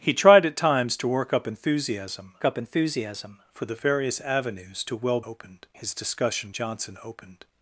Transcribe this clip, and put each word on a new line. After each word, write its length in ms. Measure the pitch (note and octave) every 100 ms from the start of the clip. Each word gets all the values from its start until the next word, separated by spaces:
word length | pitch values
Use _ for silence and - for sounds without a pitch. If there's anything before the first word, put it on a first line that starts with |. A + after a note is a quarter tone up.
He 120 | -
tried 320 | C3+ G3 G3+ E3
at 100 | -
times 400 | E3 C3+ A#2+ -
to 100 | B2
work 240 | B2+ C3
up 160 | B2+ A#2
enthusiasm 840 | A2 D#3 D3 C#3 G#2 G2 - F#2+ _
up 140 | C#3 C3
enthusiasm 800 | A#2 E3+ D#3+ D3 G#2+ G#2 G#2 G2+ _
for 140 | - A2+
the 80 |
various 460 | A2+ C#3+ C#3+ C3+ -
avenues 640 | C#3 C3+ B2+ F#2+ F#2 F#2+
to 120 | - A2+
well 240 | B2 B2 A2+
opened 420 | A2+ G2 F#2 -
his 180 | - A2+
discussion 580 | - G#2+ - A#2+ - G2+
Johnson 460 | G2 A2+ A2 - F#2+
opened. 420 | A2+ - F#2+ F#2 - _